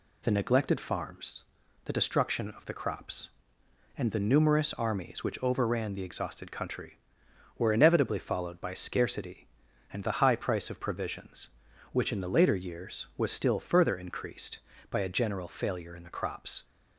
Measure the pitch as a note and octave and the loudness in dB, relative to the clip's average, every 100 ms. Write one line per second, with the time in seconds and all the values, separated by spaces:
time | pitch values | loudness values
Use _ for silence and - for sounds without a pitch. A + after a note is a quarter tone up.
0 | _ _ - G2+ - B2 - E3 - F#2 | _ _ 0 2 4 2 4 -2 0 -4
1 | E2 - - - _ _ _ _ - A#2 | -4 -10 -10 -10 _ _ _ _ -4 0
2 | - D3 B2+ - G#2+ - - - - E2 | 2 2 0 -2 -6 -8 -10 -6 -4 -6
3 | - - - _ _ _ _ _ _ - | -8 -10 -10 _ _ _ _ _ _ -2
4 | A#2+ G#2 G2+ C#3+ D3+ D3+ D3+ - A2+ G2+ | 0 0 4 4 6 4 0 -2 -2 -2
5 | - - G#2 - B2+ B2+ A#2 A#2 A2 G2 | -4 -4 -4 -2 -2 2 0 0 -2 -4
6 | F#2 - F#2 - G2 - F#2 - E2 - | -6 -6 -6 -6 -12 -8 -8 -8 -12 -18
7 | _ _ _ - - - A2+ A2 D#3 E3 | _ _ _ -20 -20 0 2 8 8 8
8 | E3+ G2+ - F#2 F2 F2 F2+ F#2 - B2 | 2 0 -2 -4 -4 -6 -6 -2 0 2
9 | B2 - F2+ - - _ _ _ _ G#2 | 2 0 -6 -14 -20 _ _ _ _ -6
10 | G#2 - C3+ A#2 - G#2+ - G#2+ - F2+ | -4 2 4 4 0 0 0 -4 -6 -4
11 | F#2 - - - - - - - - B2+ | -4 -6 -10 -8 -8 -10 -20 -20 -4 -2
12 | A2+ G#2+ F2+ A#2+ F3 G2 F2+ E2+ F#2+ - | 0 -2 0 4 4 2 -2 -10 -10 -10
13 | - - A2 - C3 G#2 - F3 C3+ F#2 | -10 0 2 4 2 0 4 4 4 0
14 | F2+ - F2 - - - _ - - A2+ | -6 -8 -8 -6 -6 -6 _ -20 -4 -2
15 | F#2+ G#2+ A2+ G2 F2 - A2+ F2+ E2+ F2 | 0 0 0 0 -6 -4 -2 -2 -6 -12
16 | E2+ - F2+ - - - - _ _ | -12 -4 -4 -4 -6 -6 -8 _ _